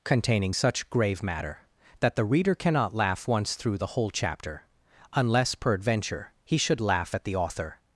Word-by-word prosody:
Containing 110 -8 +2
such 120 +7 +1
grave 105 -6 +1
matter, 90 -7 -6 0.3
that - - +2
the - - +2
reader 175 - +3
cannot 155 -9 +1
laugh 95 -3 0
once 110 -4 +1
through 110 -5 -2
the 95 -1 -6
whole 115 -5 0
chapter, - - -4 0.5
unless 125 0 +3
peradventure 110 -2 -1
he 160 - 0
should 130 -5 +2
laugh 95 -5 0
at - - -4
the 100 - -4
author. 85 -3 -4
110 Hz, 165 wpm, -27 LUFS, 95-125 Hz, 0.5 s, reader